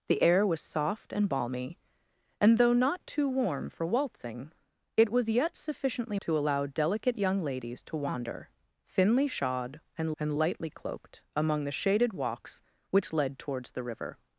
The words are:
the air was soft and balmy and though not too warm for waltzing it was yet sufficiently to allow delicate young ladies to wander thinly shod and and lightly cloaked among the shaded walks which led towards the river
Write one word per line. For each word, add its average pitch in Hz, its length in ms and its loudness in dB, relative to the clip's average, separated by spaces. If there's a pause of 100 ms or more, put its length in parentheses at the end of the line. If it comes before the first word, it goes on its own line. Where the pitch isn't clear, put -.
the - 140 2
air 175 240 4
was 170 160 0
soft 160 520 -4
and 208 140 2
balmy 127 500 -4 (640)
and 220 180 6
though 240 160 6
not 262 320 2
too 285 220 -2
warm 175 420 -2
for 165 160 -4
waltzing 160 640 -4 (460)
it 220 120 6
was 226 200 0
yet 247 260 0
sufficiently 240 640 -4
to 160 160 0
allow 143 300 0
delicate 185 520 0
young 196 220 0
ladies 127 420 -4
to - 140 -8
wander 139 540 -4 (360)
thinly 233 420 2
shod 127 520 -4 (160)
and 160 220 -2
and 151 220 -2
lightly 156 320 -2
cloaked - 540 -10 (120)
among 151 280 2
the 143 80 -2
shaded 214 420 0
walks 127 480 -6 (280)
which - 220 2
led 139 260 0
towards 131 340 -6
the 127 120 -6
river 107 340 -6 (200)